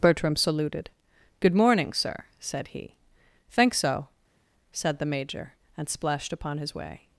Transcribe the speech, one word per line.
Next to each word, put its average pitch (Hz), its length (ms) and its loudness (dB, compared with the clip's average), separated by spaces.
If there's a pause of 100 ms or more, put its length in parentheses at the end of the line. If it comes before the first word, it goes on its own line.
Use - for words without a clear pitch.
Bertram 160 340 4
saluted. 156 540 -2 (500)
"Good 180 160 6
morning, 214 380 4
sir," - 320 -4 (140)
said - 300 -8
he. - 280 -14 (520)
"Think 240 260 4
so?" 139 340 -2 (640)
said 151 280 -2
the 147 60 0
Major, 139 480 -6 (220)
and 151 140 -6
splashed 147 420 -4
upon 151 260 -6
his 143 160 -8
way. - 320 -12 (120)